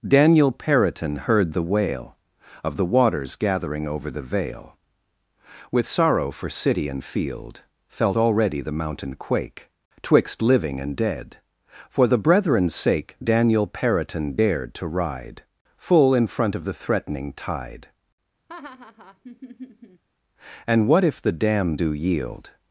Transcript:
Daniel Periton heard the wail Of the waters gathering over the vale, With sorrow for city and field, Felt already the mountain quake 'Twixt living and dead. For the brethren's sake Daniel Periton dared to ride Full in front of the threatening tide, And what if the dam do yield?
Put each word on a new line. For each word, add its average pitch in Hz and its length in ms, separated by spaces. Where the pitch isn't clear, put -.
Daniel 143 460
Periton 98 640
heard 90 380
the 90 80
wail 82 560
Of 76 120
the 90 100
waters 90 500
gathering 78 520
over 73 220
the 69 140
vale, 64 540
With 123 160
sorrow 110 440
for - 180
city 87 380
and 67 160
field, 60 580
Felt 101 300
already 107 460
the 65 100
mountain 76 460
quake - 520
'Twixt - 400
living 90 380
and 69 160
dead. 71 440
For 127 180
the 113 120
brethren's 139 580
sake 87 440
Daniel 110 460
Periton 80 720
dared 78 400
to - 120
ride 69 580
Full 143 360
in 120 140
front 107 280
of 80 100
the 92 80
threatening 73 580
tide, 62 560
And 113 220
what 175 160
if 156 180
the 104 100
dam 95 440
do 78 180
yield? 73 600